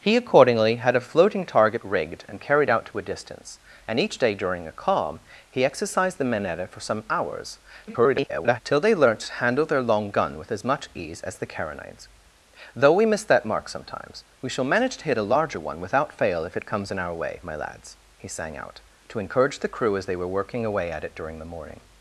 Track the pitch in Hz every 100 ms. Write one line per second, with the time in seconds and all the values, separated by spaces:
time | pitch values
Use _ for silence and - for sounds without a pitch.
0 | 202 240 240 175 123 117 110 120 123 123
1 | - 151 180 202 - 120 110 113 98 98
2 | 78 85 - 98 - 147 135 113 - 107
3 | - - - - - - - - - 113
4 | 208 - 117 101 95 90 80 - - 185
5 | 82 78 - - _ 127 131 - 208 -
6 | 185 - 131 110 98 82 92 - - 107
7 | - 165 92 - - - - - - 220
8 | 123 131 139 - 85 123 - 147 208 202
9 | 127 107 - - 120 127 156 139 120 107
10 | 104 110 85 76 - 107 120 147 - 92
11 | 78 85 92 - - - 82 69 50 50
12 | - - _ _ _ - - 117 139 175
13 | 220 208 - 131 110 87 - 71 67 -
14 | - - - _ 131 - 131 190 254 -
15 | 156 113 101 131 156 98 76 76 92 131
16 | - - 113 85 87 107 - 107 101 95
17 | 87 85 73 - 85 76 50 52 - -
18 | _ _ 101 - 80 71 50 - - _
19 | - 113 95 131 139 - 208 - 117 98
20 | 95 90 90 95 98 123 110 101 85 78
21 | 82 - 80 80 82 85 73 - - -